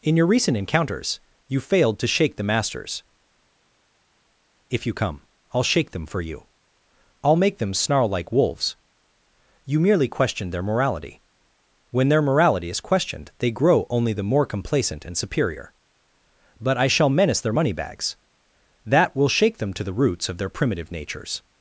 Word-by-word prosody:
In 155 +1 +3
your 165 - +6
recent 200 - +3
encounters, 95 -2 -1 0.3
you 135 - -1
failed 130 - +2
to 120 - -1
shake 155 +4 +2
the 105 0 -3
masters. 110 -1 -2 1.7
If - - -3
you - - -2
come, - - -4 0.3
I'll 125 - +1
shake 165 +4 +2
them 80 -5 -9
for 90 +2 -5
you. 80 -1 -11 0.8
I'll 150 +3 +5
make 195 +2 +2
them 95 -3 -3
snarl 130 +3 +3
like 90 -4 -5
wolves. - - +1 0.9
You 150 +3 0
merely 175 - +4
questioned 105 -8 -2
their 90 - -4
morality. 120 +7 -2 0.7
When 130 +3 +2
their 155 +1 +5
morality 140 - +3
is - - -2
questioned, 185 0 -2
they 120 - +1
grow 155 +11 +3
only 120 -2 +1
the 105 -1 -5
more 135 +8 +2
complacent 100 - -2
and 85 0 -7
superior. - - -3 0.9
But 135 -1 0
I 130 - +4
shall 140 +2 +4
menace 185 +7 +3
their 110 -3 -1
money - - +2
bags. - - -5 0.7
That - - +4
will 140 0 +4
shake 220 +7 +3
them 100 - -5
to 95 - -6
the 95 -2 -7
roots 120 -9 0
of 90 - -7
their 95 0 -5
primitive 95 - -3
natures. 80 -4 -7
125 Hz, 165 wpm, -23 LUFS, 100-150 Hz, 1.7 s, your